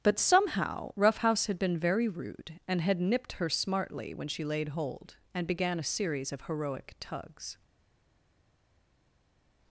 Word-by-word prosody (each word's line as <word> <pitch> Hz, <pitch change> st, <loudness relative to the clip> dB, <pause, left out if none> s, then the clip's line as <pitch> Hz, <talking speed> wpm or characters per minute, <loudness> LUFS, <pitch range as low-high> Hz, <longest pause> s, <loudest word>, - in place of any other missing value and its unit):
But 210 Hz, -1 st, +5 dB
somehow 375 Hz, +2 st, +4 dB
Rough 215 Hz, +2 st, +6 dB
House 225 Hz, -2 st, +4 dB
had 200 Hz, -5 st, -3 dB
been 180 Hz, -3 st, +1 dB
very 185 Hz, +8 st, +2 dB
rude 170 Hz, -3 st, -9 dB
and 185 Hz, -2 st, +1 dB
had 190 Hz, +2 st, +2 dB
nipped 235 Hz, +8 st, 0 dB
her 170 Hz, -3 st, -2 dB
smartly 190 Hz, +4 st, -1 dB
when -, -, -7 dB
she 150 Hz, +2 st, -4 dB
laid 150 Hz, 0 st, -2 dB
hold 150 Hz, -2 st, -6 dB, 0.2 s
and 180 Hz, -2 st, -2 dB
began 180 Hz, 0 st, 0 dB
a -, -, -4 dB
series 145 Hz, -6 st, -1 dB
of 140 Hz, -2 st, -8 dB
heroic 150 Hz, -4 st, -5 dB
tugs. -, -, -9 dB
180 Hz, 150 wpm, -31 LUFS, 155-205 Hz, 0.2 s, Rough